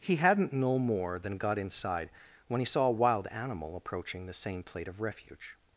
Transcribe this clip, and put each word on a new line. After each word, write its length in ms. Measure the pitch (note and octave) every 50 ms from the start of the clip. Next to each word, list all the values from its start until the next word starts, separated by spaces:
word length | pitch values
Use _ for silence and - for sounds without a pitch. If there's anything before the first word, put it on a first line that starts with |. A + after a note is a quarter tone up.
He 140 | - - F#3
hadn't 340 | D3 E3+ F#3 G#3 G3+ F#3+ -
no 280 | C3+ C3+ C3 B2+ C3 C3
more 400 | B2+ A#2+ A2 F#2+ F2+ F2 F2+ F2+
than 180 | F#2 G2+ G2
got 220 | F#2 - G#2 G#2 G#2
inside 500 | G2 G2 - - - G2+ F2+ E2+ E2 D#2+ - - - - - - _ _
when 120 | A#2+ B2
he 40 | B2+
saw 220 | - - D3+ C3
a 40 | B2+
wild 380 | A#2 G#2+ B2 B2 A#2 G2+ F#2+
animal 500 | - - A2 A#2+ C3+ A#2 E2 D#2 D#2 F2
approaching 480 | F2+ - - - F2+ E2+ - - F2+ F#2
the 80 | F#2
same 300 | F2+ - - G#2 F#2 F2+
plate 260 | F2+ - - E2+ E2+ F#2+
of 120 | F2+ G2+
refuge. 580 | A2 G#2+ G2+ - - - - - - - - _ _ _ _